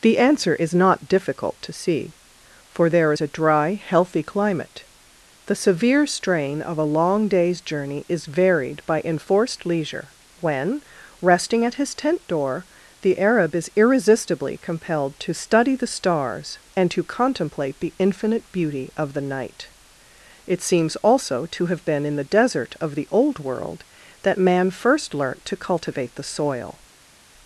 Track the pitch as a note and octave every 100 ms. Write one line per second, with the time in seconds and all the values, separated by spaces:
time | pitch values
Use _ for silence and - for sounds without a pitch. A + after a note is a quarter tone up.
0 | A3+ - B3+ D4 F3+ D3+ D#3+ F3 F#3+ E3+
1 | C#3 F#3 - C3+ F#2+ - - - - D3
2 | - - _ _ _ - _ - E3+ E3+
3 | D#3 D3+ D3 - D#3 D3+ D3+ G3+ - E3+
4 | F3+ E3+ D3 G3+ G#3 E3+ - - - -
5 | _ _ _ _ - G3+ - E3+ A#3+ C#4
6 | D4 - - E3+ C#3 D3 - D#3 D3+ D#3
7 | F3 G3+ G#3+ F#3+ F3 F3 - D3 C#3 C#3+
8 | - F3 - C#3+ F#3 E3+ C3 D3 - D#3
9 | D#3+ D#3 - G3 A#3+ - F3+ E3+ D3 -
10 | - _ _ - E3+ C3+ D#3 C#4+ - -
11 | - - F3+ F3+ - A#3 A#3 - C#4 -
12 | D4+ F4 - E3 C3+ C#3 - - - -
13 | F#3+ - G3 A#3 E3 E3+ - - A3+ C4+
14 | G3+ A3+ - E3 C#3 - - E3 - D#3
15 | C#3 C#3+ - D#3+ - A3 B3 C4 A#3+ -
16 | F#3+ E3 B2+ G2+ D3 - - - F3+ -
17 | E3+ - B3+ B3+ D3+ - C#3 - F3+ -
18 | F#3+ F#3+ A3 A3+ - F#3 D#3 C#3+ C3+ -
19 | D3 C#3+ C#3 C3+ A#2+ - - - - _
20 | - - - - - F3+ - F3 D#3+ -
21 | G#3 B3+ - B2 E3 - F3 E3+ - D3
22 | D3 D3 C#3 G3+ B3 D3+ A#2 - D#3+ C#3+
23 | - G3+ D4 B3 C3+ B2 - - - -
24 | - - G3 F#3 F#3 F3+ F#3 F3+ A#3+ D4
25 | - C#3+ C3+ - - F#3+ - E3+ - C#3+
26 | B2 - C#3 - D3 B2+ F#2+ - - _
27 | _ _ _ _